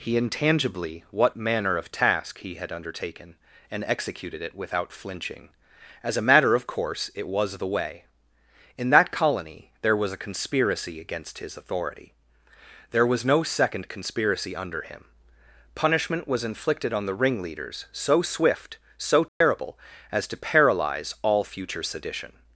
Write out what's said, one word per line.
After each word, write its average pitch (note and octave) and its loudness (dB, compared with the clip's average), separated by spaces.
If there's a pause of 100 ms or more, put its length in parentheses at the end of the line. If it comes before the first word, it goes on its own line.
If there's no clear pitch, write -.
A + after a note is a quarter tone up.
He A#2 0
intangibly A2+ 0
what A2+ 2
manner A2 0
of - -6
task F#2+ 0
he F2+ -10
had F2 -8
undertaken, E2+ -10 (340)
and G#2 -6
executed F2+ -6
it E2 -8
without F2+ -4
flinching. F2 -10 (520)
As A2+ -2
a A2 0
matter C3 8
of B2+ 0
course - -6
it G2 -6
was G2 -2
the F#2+ -2
way E2+ -4 (720)
in B2+ 0
that D#3+ 6
colony F#2 -2 (120)
there A2 4
was G#2 0
a F#2+ -10
conspiracy G2 -2
against E2 -10
his - -10
authority. - -6 (760)
There A#2 4
was A#2+ 2
no C#3+ 4
second A2 -2
conspiracy G2 -2
under E2+ -6
him. - -16 (680)
Punishment D#3+ 0
was B2 0
inflicted A#2 -2
on G#2 0
the G2 -2
ringleaders F#2 -2
so E3 2
swift, - 0 (180)
so - 4
terrible, - 0 (340)
as G#2 0
to - -6
paralyze E2+ 4
all G#2 4
future F#2 -8
sedition. - -8 (160)